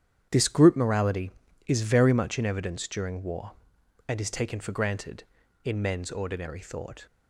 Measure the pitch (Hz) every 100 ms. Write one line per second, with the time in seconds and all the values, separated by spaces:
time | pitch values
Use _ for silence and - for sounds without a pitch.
0 | _ _ _ 131 - - 160 135 117 107
1 | 104 95 92 - _ _ - 123 110 123
2 | 127 123 92 - 107 98 90 85 - -
3 | 92 92 92 85 101 - _ _ _ _
4 | - 110 104 - 117 107 - 101 107 101
5 | - - - _ _ _ 131 107 101 90
6 | 90 98 95 92 82 78 - - 82 -
7 | - _